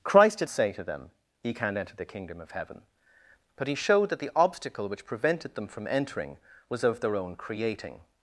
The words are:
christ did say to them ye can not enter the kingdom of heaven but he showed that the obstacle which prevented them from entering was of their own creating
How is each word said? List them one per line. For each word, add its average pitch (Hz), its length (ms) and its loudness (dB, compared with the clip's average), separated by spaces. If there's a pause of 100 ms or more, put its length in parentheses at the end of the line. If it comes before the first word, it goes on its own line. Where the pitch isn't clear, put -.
christ 214 360 8
did 156 100 -2
say 104 240 2
to 92 100 -10
them 78 260 -8 (340)
ye 117 100 -2
can 104 220 -2
not 101 60 0
enter - 160 -10
the 90 80 -8
kingdom 87 340 -12
of 82 120 -16
heaven - 320 -10 (720)
but 135 100 -4
he 143 60 -2
showed 202 380 4
that 160 80 -2
the 143 160 -6
obstacle 165 540 0
which - 180 -8
prevented 151 480 -2
them 107 120 -6
from 104 200 -10
entering 104 500 -4 (300)
was 120 160 -4
of 117 160 2
their 107 160 0
own 90 220 -4
creating 104 640 -6 (220)